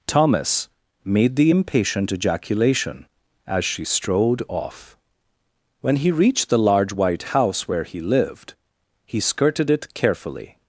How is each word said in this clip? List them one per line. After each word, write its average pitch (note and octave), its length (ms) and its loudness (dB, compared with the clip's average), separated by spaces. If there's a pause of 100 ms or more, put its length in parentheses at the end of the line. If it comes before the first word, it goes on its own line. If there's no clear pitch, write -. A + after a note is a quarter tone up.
Thomas C3+ 600 2 (340)
made A2 320 2
the D3+ 160 4
impatient A2+ 640 0
ejaculation G#2 920 -2 (400)
as F#2 180 -2
she - 200 -6
strode A2+ 640 0
off. - 480 -10 (840)
When C3+ 160 0
he D3+ 140 0
reached F#3 380 0
the A#2+ 100 2
large G2+ 340 2
white F#2 320 -2 (120)
house A#2 320 0
where F2 160 -2
he E2+ 180 -10
lived F2 540 -2 (500)
he A2 160 -4
skirted D3 500 0
it - 220 -2
carefully. C#2+ 640 -4 (120)